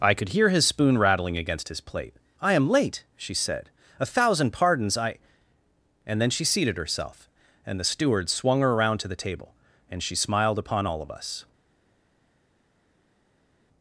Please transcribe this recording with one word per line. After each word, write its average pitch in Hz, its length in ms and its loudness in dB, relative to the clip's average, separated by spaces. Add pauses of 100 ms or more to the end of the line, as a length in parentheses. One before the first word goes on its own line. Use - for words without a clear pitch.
I 101 120 6
could 101 140 -6
hear 208 200 4
his 175 160 4
spoon 135 320 4
rattling 92 400 2
against 85 320 -6
his 80 100 -8
plate." - 360 -10 (260)
I 196 120 2
am 143 140 4
late!" 226 360 0 (140)
she - 160 -10
said." - 360 -6 (300)
A 131 60 0
thousand 180 460 2
pardons 143 440 0
I" 113 220 -4 (880)
And 107 160 0
then 123 80 4
she 165 140 -2
seated 127 340 0
herself, - 500 -8 (380)
and 98 140 -6
the 90 120 0
steward 110 380 0
swung 131 320 2
her 131 120 4
around 110 260 2
to - 80 -8
the 92 80 -6
table, - 400 -10 (340)
and 87 140 -8
she - 100 -8
smiled 107 460 0
upon 101 260 -2
all 80 160 -4
of 71 100 -12
us. - 360 -12 (2250)